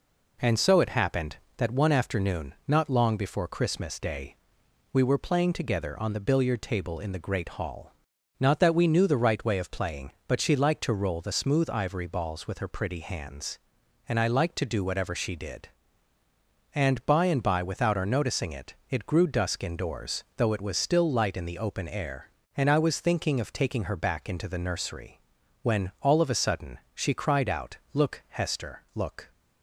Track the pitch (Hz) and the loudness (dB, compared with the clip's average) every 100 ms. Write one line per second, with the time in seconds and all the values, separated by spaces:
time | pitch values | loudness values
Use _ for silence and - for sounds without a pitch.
0 | _ _ _ _ 120 113 - 190 127 123 | _ _ _ _ 2 4 6 6 4 0
1 | 92 90 76 - _ - 113 127 156 139 | 0 -2 -6 -10 _ -4 -2 2 4 2
2 | - 107 98 85 71 - - 151 151 123 | 2 0 0 -2 -6 -10 0 0 2 2
3 | 117 107 101 - 87 - 117 - 80 - | 4 2 -2 -4 -6 -2 -2 -2 -8 -6
4 | - 71 69 _ _ _ _ _ _ 131 | -6 -6 -10 _ _ _ _ _ _ 2
5 | 127 139 - 175 180 170 131 90 76 - | 2 2 2 2 2 0 -2 -2 -4 -4
6 | 110 104 101 135 127 123 - 104 87 80 | -4 -2 2 2 2 0 -2 -4 -2 -6
7 | 98 92 92 95 82 - 80 60 - _ | -4 -6 -2 -2 -2 -6 -6 -6 -16 _
8 | _ _ _ _ 131 151 170 165 170 160 | _ _ _ _ 2 4 4 6 4 6
9 | 190 135 117 107 113 95 90 - 92 73 | 4 4 4 2 0 0 -2 -4 -4 -4
10 | 67 _ - 123 - 139 143 156 - 101 | -12 _ -2 0 2 2 2 0 -2 0
11 | 98 85 98 - - 151 165 113 92 92 | 0 -2 -4 -2 2 2 2 -2 -2 -4
12 | 87 90 82 80 - - 95 - 98 87 | -4 -4 -4 -6 -8 -6 -6 -4 -4 -4
13 | - 85 69 69 - - _ _ _ _ | -6 -8 -8 -10 -10 -12 _ _ _ _
14 | - 113 113 123 170 - 123 107 92 92 | -4 0 2 2 0 0 -2 0 0 0
15 | 95 87 - 82 78 60 - _ _ _ | -2 -4 -6 -6 -8 -10 -16 _ _ _
16 | _ _ _ _ _ _ _ 147 135 131 | _ _ _ _ _ _ _ 0 2 2
17 | - 151 185 143 101 90 90 92 117 98 | 2 4 4 2 2 0 0 0 0 2
18 | 95 131 139 - 87 71 - - _ 127 | 0 0 0 -2 -4 -8 -12 -20 _ -6
19 | - 151 175 123 92 - 90 85 87 65 | 2 2 4 2 0 -2 -4 -2 -4 -4
20 | 57 - - - 117 104 101 92 - 175 | -8 -8 -10 0 0 2 -2 -4 2 2
21 | 170 123 107 92 85 85 107 - 85 101 | 4 2 0 0 -6 -4 -4 -4 -6 -6
22 | 78 65 - _ _ - 139 151 160 - | -6 -8 -14 _ _ 0 2 4 2 0
23 | 175 170 - 135 107 - 135 120 90 92 | 0 0 0 0 -2 -2 0 0 -2 -2
24 | 98 82 - 90 90 87 90 85 - 71 | -2 -2 -4 -6 -4 -2 -2 -4 -6 -10
25 | 57 - _ _ _ _ 120 107 92 _ | -14 -20 _ _ _ _ 0 0 -2 _
26 | 139 160 147 123 - 85 71 60 _ - | 4 4 4 0 0 -2 -6 -14 _ -6
27 | - 123 - 143 104 80 60 - _ 139 | -4 -2 0 0 0 -2 -6 -16 _ 0
28 | 143 - _ - 95 - 76 65 _ 110 | 0 -2 _ -6 -4 -4 -8 -14 _ -6
29 | 82 - - _ _ _ | -4 -6 -20 _ _ _